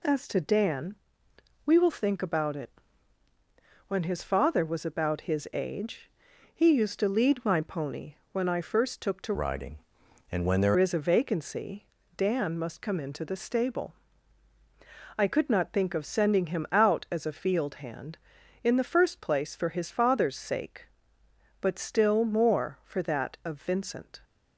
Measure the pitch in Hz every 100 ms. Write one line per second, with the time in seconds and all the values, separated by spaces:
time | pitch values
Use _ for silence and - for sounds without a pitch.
0 | - 277 - 196 151 214 196 135 170 208
1 | _ _ _ - _ _ - 330 339 -
2 | 202 196 170 160 151 147 120 _ _ _
3 | _ _ _ _ _ _ _ _ _ 196
4 | 165 175 - 190 285 240 160 165 165 160
5 | 156 151 - 156 - 143 131 135 220 -
6 | - _ _ _ _ _ 330 285 214 -
7 | 202 196 254 262 220 170 160 175 147 131
8 | 143 - _ 190 185 175 170 220 254 -
9 | 208 190 - 196 71 69 69 73 _ _
10 | _ _ _ 90 87 95 101 104 185 165
11 | 147 185 277 180 - 120 - 202 _ _
12 | _ - 196 254 180 165 165 - - 185
13 | 139 139 156 185 - 233 254 196 - _
14 | _ _ _ _ _ _ _ _ - -
15 | - - 196 294 - 208 165 202 185 165
16 | 147 - 208 202 165 165 156 196 220 165
17 | - 170 156 - 190 180 143 - 131 113
18 | 147 160 _ - - _ 240 254 254 339
19 | 359 - - 143 151 - 165 175 170 -
20 | 240 254 156 - - - - - - _
21 | _ _ _ _ _ _ 190 185 - 226
22 | 214 214 226 214 233 160 123 - _ 190
23 | 175 147 127 - 165 147 - 185 190 -
24 | - - _ _ _